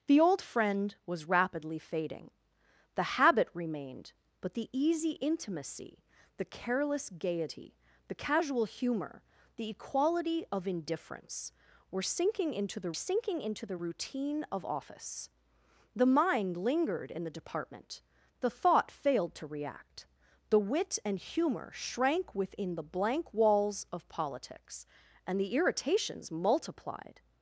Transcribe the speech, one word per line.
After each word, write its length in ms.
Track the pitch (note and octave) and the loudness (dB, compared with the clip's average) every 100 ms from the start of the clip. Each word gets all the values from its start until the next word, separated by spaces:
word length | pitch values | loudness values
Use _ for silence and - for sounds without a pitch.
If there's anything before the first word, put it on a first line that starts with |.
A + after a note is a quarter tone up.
| - | 6
The 120 | C#4+ | 8
old 220 | E4+ F#4+ | 8 6
friend 540 | - A#3+ G#3+ G3+ G3+ - | 0 2 2 2 -4 -6
was 220 | - F3 D3+ | -8 -6 2
rapidly 520 | F3+ F#3 E3 D#3 D#3+ | 4 4 0 -6 -8
fading. 520 | - D#3+ D#3 - - _ _ _ _ _ _ | -4 -4 -4 -8 -14 _ _ _ _ _ _
The 220 | - - - | -4 -2 6
habit 320 | D4 A#3+ F3+ | 6 8 2
remained, 600 | F3 E3 D3+ C#3 B2+ - _ _ _ | 0 -4 -4 -6 -12 -14 _ _ _
but 140 | - | -6
the 140 | A#3 A3 | -4 -4
easy 400 | C4 D4+ E4 D#4 - | 0 2 2 0 0
intimacy, 800 | D4 E4 - E3+ C#3 - - - _ _ _ - | 0 0 -2 -6 -6 -10 -14 -16 _ _ _ -10
the 80 | |
careless 640 | F#3 - - B3+ D4 C#4+ - | -8 -6 -2 0 0 -2 -4
gaiety, 680 | E3+ F3+ E3+ D#3 - E2 _ _ _ _ | -4 -2 0 -2 -6 -14 _ _ _ _
the 80 | |
casual 500 | - - D4+ D#4 B3+ | -8 0 2 2 0
humor, 580 | A3 - B3 A3+ D#3 - _ _ _ | -2 0 0 0 -2 -12 _ _ _
the 140 | - A3 | -8 -8
equality 760 | G#3+ - C4+ D4+ E4+ E4 E4 - | -8 -2 2 4 2 0 -2 -2
of 160 | G3 F3+ | -2 -2
indifference, 840 | F3 D3 E3+ - - - - - _ _ - _ | -4 -2 -6 -6 -14 -10 -10 -10 _ _ -20 _
were 100 | F#3+ | -4
sinking 520 | F#3 - F4+ - E4 | -2 2 2 2 -2
into 260 | G#3 G3+ G#3+ | 0 -4 -4
the 120 | F3 | -4
sinking 480 | D#3+ - G4 A4+ E4+ | -4 0 0 0 -4
into 240 | G#3+ G#3+ F#3+ | -4 -6 -6
the 120 | |
routine 720 | F3+ E3+ - - C4+ C#4 D4+ - | -4 -4 -6 -8 -4 -2 -4 -4
of 140 | F#3+ | -6
office; 640 | C#3 C#3+ - - - - - _ _ _ _ _ _ | -4 -6 -8 -14 -12 -10 -12 _ _ _ _ _ _
the 100 | G3+ | 2
mind 520 | B3+ C4+ F4+ C#4+ F#3+ F3 | 6 6 4 2 0 -2
lingered 540 | G3+ D#4+ D4+ F3 C3 | 0 2 0 -2 -6
in 120 | E3+ | -6
the 140 | E3 D#3+ | -6 -8
Department; 640 | - D#3+ - A2+ - - _ _ _ _ | -6 -6 -6 -14 -16 -18 _ _ _ _
the 80 | B3 | -4
thought 420 | - F4+ D4 - | 2 4 4 2
failed 420 | - C#4 B3 E3+ | -2 2 2 0
to 120 | - D3 | -6 -8
react; 580 | D3+ C#3+ - - - - _ _ _ _ | -6 -6 -10 -18 -20 -20 _ _ _ _
the 100 | G#3+ | 2
wit 400 | G3 D4 G4+ - | 4 0 0 -4
and 120 | G#3 G3 | -4 -6
humor 540 | - - E4 G3+ - | -2 0 0 0 -6
shrank 600 | - - - C4 E4 F#4 | -10 -8 0 2 2 -2
within 400 | G3 F#3+ - F#3 | -4 -4 -4 -4
the 80 | E3+ | -4
blank 500 | D#3 F3+ G#3 C#4+ D#4+ | -4 -2 0 0 -4
walls 540 | G#3 A3 G#3 G#3 G3+ - | 2 4 6 2 -4 -8
of 160 | F3 _ | -10 _
politics, 760 | - D3+ C3 - - _ - - - _ _ | -4 -4 -4 -12 -16 _ -16 -16 -20 _ _
and 140 | - F#3+ | -4 -2
the 160 | G3 | 0
irritations 760 | A#3+ F4 - C4+ G4 - - - | 2 0 0 0 0 0 -8 -8
multiplied. 920 | D#3+ F#3 D4 - - - - - - _ _ | 0 2 2 0 -10 -10 -10 -12 -20 _ _